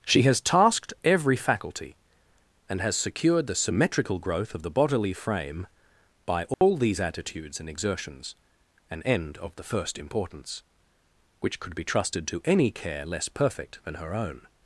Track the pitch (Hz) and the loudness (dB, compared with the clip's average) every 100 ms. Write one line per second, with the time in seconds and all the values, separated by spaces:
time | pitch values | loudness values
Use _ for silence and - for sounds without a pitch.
0 | - - 131 123 - 175 220 - - - | 4 6 6 4 4 6 6 4 -6 0
1 | 160 185 143 127 - 117 87 - 71 - | 4 4 4 2 2 0 -2 -10 -14 -16
2 | _ _ _ _ _ _ - 98 110 - | _ _ _ _ _ _ -6 -2 0 -2
3 | - - 160 170 139 90 - 110 139 - | -4 2 2 4 0 -2 0 2 2 2
4 | - 92 92 85 107 85 82 101 143 127 | 0 -2 0 -2 -2 -6 -2 2 2 2
5 | 101 92 - 101 71 78 92 _ _ _ | 0 -2 -2 -2 -2 -8 -10 _ _ _
6 | _ _ - 85 87 - 190 180 117 95 | _ _ -4 -2 -2 4 4 4 2 2
7 | 87 82 - 82 78 - 80 78 104 90 | -2 -4 -8 -10 -10 -10 -10 -4 -2 -2
8 | - 67 - - _ _ _ _ _ 82 | -6 -12 -16 -18 _ _ _ _ _ -6
9 | 120 110 78 73 98 - - 107 85 - | 0 0 -2 -10 -12 -12 -4 -4 -4 -10
10 | 73 110 90 78 - - _ _ _ _ | -6 -4 -4 -10 -14 -14 _ _ _ _
11 | _ _ _ _ - - - 82 82 107 | _ _ _ _ -6 -6 -10 -8 -2 -2
12 | 98 90 80 85 - 190 123 - 90 73 | 0 -4 -6 -4 2 4 2 0 -6 -6
13 | 73 85 - - 143 - 65 - - 78 | -6 -6 -6 0 0 0 -12 -12 -12 -10
14 | 80 104 98 64 - _ | -6 -4 -4 -8 -18 _